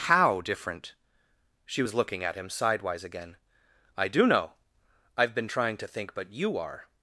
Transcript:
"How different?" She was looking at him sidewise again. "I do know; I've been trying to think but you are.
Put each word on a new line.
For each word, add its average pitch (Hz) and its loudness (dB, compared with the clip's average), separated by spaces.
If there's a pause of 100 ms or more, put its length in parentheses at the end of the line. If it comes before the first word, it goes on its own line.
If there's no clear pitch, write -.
"How 165 6
different?" 87 -6 (680)
She - -2
was 113 0
looking 107 0
at 87 -2
him 95 -10
sidewise 101 -2
again. 87 -12 (600)
"I 98 0
do 147 4
know; 110 2 (640)
I've 117 2
been 113 -2
trying 113 -2
to 101 -8
think 104 -8
but 95 -8
you 151 -2
are. 76 -8 (140)